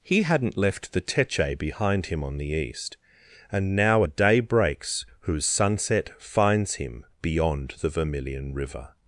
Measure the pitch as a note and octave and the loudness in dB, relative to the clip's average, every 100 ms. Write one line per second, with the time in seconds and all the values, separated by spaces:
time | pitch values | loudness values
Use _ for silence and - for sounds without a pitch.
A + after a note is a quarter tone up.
0 | - F#3+ E3+ D#3 A#2+ - G2 - - F#2 | 2 2 4 2 0 2 0 0 -4 -4
1 | - - - - C#2+ C#2+ D2+ - G#2 G2 | -2 0 0 0 -2 0 -4 -2 0 0
2 | E2+ D#2+ C#2 C#2+ D2 D#2 B1 - - - | -2 -4 -4 -6 -4 -4 -4 -8 -14 -16
3 | _ _ - - - G2+ G2 G2 G#2+ A2 | _ _ -20 -20 -6 -2 0 2 4 4
4 | F2 - G2+ A#2+ A2+ A#2 E2 C#2 - - | 2 4 4 4 4 2 2 -2 -8 -10
5 | - - - D#2 - - G2+ G#2 - G#2+ | -10 -8 -4 -2 -2 0 2 0 0 -2
6 | - - - - G#2 G#2 G2+ - C2+ A#1+ | -2 -14 -4 2 4 4 0 -4 -8 -8
7 | - _ E2 D#2+ D#2+ C#2+ C2+ - D#2+ D#2+ | -18 _ -2 2 2 0 -6 -4 -2 -2
8 | D#2 C#2+ C2+ C2+ C#2 C#2 C#2 C2+ C2+ _ | -2 -4 -6 -8 -6 -6 -6 -8 -14 _